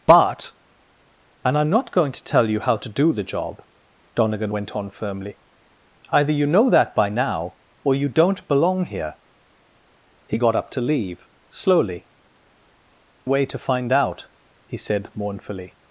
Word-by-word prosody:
"But" - - +6 0.9
"And 125 - +3
I'm 150 0 +2
not 230 - +1
going 160 -7 +2
to - - -5
tell 115 - +3
you 110 0 0
how 120 +1 +1
to 115 - -8
do 145 +10 +2
the 105 - -3
job," - - -6 0.5
Donegan 110 -2 0
went 105 0 -5
on 100 -1 -5
firmly. 100 -1 -8 0.7
"Either 145 +1 +4
you 145 -1 +1
know 205 - +5
that - - +4
by 105 - +3
now, 100 -6 -2 0.3
or 135 -2 +2
you 140 +1 0
don't 170 +8 +2
belong 175 +6 +2
here." 75 - -6 1.1
He - - -1
got 115 -1 +3
up - - -3
to 130 - -2
leave, 120 -9 -2 0.2
slowly. 110 - +2 1.2
"Way 135 +1 +2
to - - -7
find 125 -1 -1
out," 140 +1 +1 0.4
he - - -9
said 105 -1 -2
mournfully. 100 -2 -8
125 Hz, 155 wpm, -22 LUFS, 105-145 Hz, 1.2 s, But